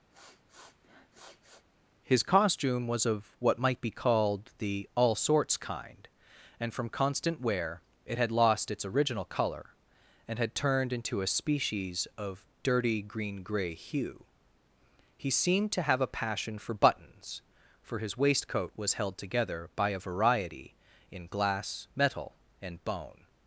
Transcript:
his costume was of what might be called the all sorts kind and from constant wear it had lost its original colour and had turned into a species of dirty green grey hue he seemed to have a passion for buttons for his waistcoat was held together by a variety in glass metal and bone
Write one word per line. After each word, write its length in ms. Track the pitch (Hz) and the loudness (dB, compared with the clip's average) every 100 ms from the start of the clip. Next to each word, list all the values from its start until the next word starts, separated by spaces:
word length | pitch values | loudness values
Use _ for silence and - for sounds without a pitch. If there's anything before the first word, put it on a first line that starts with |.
| _ - - - _ - - _ _ - _ - - - _ - _ _ _ _ | _ -20 -20 -20 _ -20 -20 _ _ -20 _ -20 -20 -20 _ -20 _ _ _ _
his 180 | - 127 | 2 2
costume 640 | - 190 208 - 135 123 120 | 6 4 6 2 0 0 -2
was 200 | 117 120 | 0 0
of 280 | 107 - _ | 0 -4 _
what 200 | 123 - | 2 4
might 220 | 131 127 | 0 0
be 100 | 113 | -6
called 600 | - 131 113 104 101 - - | 0 2 4 2 0 -6 -6
the 280 | 104 101 - | -4 -4 -4
all 200 | - 123 | 2 4
sorts 420 | 110 - 151 - - | 4 2 2 2 -4
kind 500 | - 87 - - - _ _ - - - | -4 -8 -10 -18 -20 _ _ -20 -20 -8
and 120 | 117 | -6
from 180 | - 117 | -4 -6
constant 500 | - 139 135 165 160 | 0 0 0 -4 -2
wear 420 | 120 95 82 87 _ _ | 0 0 -2 -8 _ _
it 140 | - - | -8 -2
had 120 | 117 | 0
lost 400 | 113 117 107 - | 4 6 4 -2
its 140 | 104 | -6
original 400 | 98 117 147 113 | -2 0 0 -2
colour 500 | 92 - 107 76 - _ _ _ _ _ - | -4 -2 -2 -2 -12 _ _ _ _ _ -8
and 100 | 113 | -4
had 160 | 117 | -2
turned 380 | - 143 135 127 | 0 0 0 0
into 300 | 123 - 107 | -4 -2 -2
a 40 | 95 | 0
species 800 | - - 143 - 104 92 90 - - | -2 0 -2 -2 -4 -4 -6 -8 -6
of 260 | 101 92 _ _ | -8 -8 _ _
dirty 380 | - 123 120 110 | 0 2 2 0
green 420 | 104 110 104 98 | -4 -6 -6 -6
grey 300 | 92 104 90 | -4 -2 -2
hue 540 | 80 - 143 95 - - _ _ _ _ _ _ _ _ _ | -4 -4 -4 -4 -8 -20 _ _ _ _ _ _ _ _ _
he 140 | 139 | -2
seemed 420 | - - 190 208 | 0 2 2 2
to 160 | 196 151 | 0 0
have 140 | 131 | 2
a 80 | 131 | 0
passion 500 | - 113 104 - 107 | 0 -4 -2 -4 -8
for 160 | - | -6
buttons 680 | 107 123 - 76 - - - _ _ _ _ | 6 6 6 -14 -18 -14 -14 _ _ _ _
for 180 | - 107 | -8 -6
his 180 | 104 117 | -6 2
waistcoat 560 | 139 139 - 113 90 | 2 2 0 -4 -4
was 200 | - 101 | -4 -4
held 220 | - 101 92 | 0 -2 -4
together 540 | 98 120 113 82 85 - | -4 -2 -2 -4 -6 -2
by 140 | 104 | 0
a 100 | 95 | 0
variety 760 | 95 90 113 120 87 69 76 _ _ - _ | -4 2 4 4 -2 -10 -16 _ _ -20 _
in 200 | 92 85 | -14 -6
glass 580 | 101 101 98 - - - | 0 0 0 -4 -10 -10
metal 400 | - 139 - - _ _ _ | 0 0 0 -12 _ _ _
and 220 | 92 85 | -12 -6
bone 440 | - 95 65 - _ _ | -6 -4 -8 -16 _ _